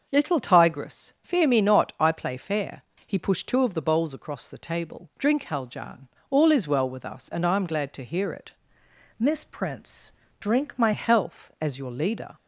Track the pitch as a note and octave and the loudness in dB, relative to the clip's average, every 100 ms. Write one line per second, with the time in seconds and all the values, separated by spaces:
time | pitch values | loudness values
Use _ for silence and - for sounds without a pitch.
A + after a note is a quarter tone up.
0 | _ C#4 D4 E4 - F3+ E3+ D3+ - - | _ 0 2 0 6 6 6 2 -12 -14
1 | - _ _ F4 D4+ A#3+ G3+ G3+ - - | -20 _ _ 0 4 4 6 4 2 0
2 | D#3+ D#3+ C#3+ B2+ - G#3 E3 - _ _ | 0 0 -6 -8 -4 -4 -4 -10 _ _
3 | _ G3 - F#3 - B3+ B3+ E3+ C#3 D#3+ | _ -4 0 -2 0 0 0 0 0 0
4 | E3 C3+ - C#3+ - B2 - E3+ E3 - | 0 -8 -10 -10 -10 -14 -6 -6 -4 -12
5 | - _ C#4+ D4+ - D3 B2 C3+ A#2+ - | -18 _ 0 0 -2 -6 -6 -10 -10 -12
6 | C3 _ _ C#4 D#4+ D4+ D3 C#3+ C3 B2+ | -20 _ _ 4 6 4 2 0 0 -4
7 | - - - E3+ E3+ G3 F3+ D#3 C#3 - | -10 -12 -8 -2 0 0 0 -4 -4 -8
8 | A#2 E3+ G3 - - _ _ _ _ _ | -6 -4 -4 -6 -14 _ _ _ _ _
9 | _ _ B3 D#4+ - - F3 C#3 - - | _ _ 0 0 -8 -8 -6 -6 -14 -18
10 | - _ _ _ G#3 A#3+ C#4+ - A3 - | -20 _ _ _ 0 0 0 0 0 2
11 | - A#3 C#3 - - _ D#3 C3 C3 B2 | 2 2 2 -10 -20 _ -4 -4 -8 -2
12 | F3 A3 - - | -2 -2 -10 -16